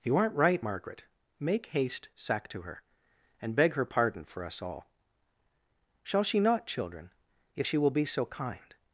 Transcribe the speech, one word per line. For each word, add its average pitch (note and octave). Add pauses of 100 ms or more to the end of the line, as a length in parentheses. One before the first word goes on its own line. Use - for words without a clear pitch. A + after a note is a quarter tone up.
You B2
aren't A3
right, E3
Margaret. - (340)
Make F#3
haste -
sack -
to F#2
her, E2+ (600)
and A2+
beg D#3
her C3
pardon A2+
for F2+
us -
all. F2 (1120)
Shall G3+
she G#3
not, A3
children, F2 (460)
if C3
she -
will D3
be D3+
so C#3
kind?" - (180)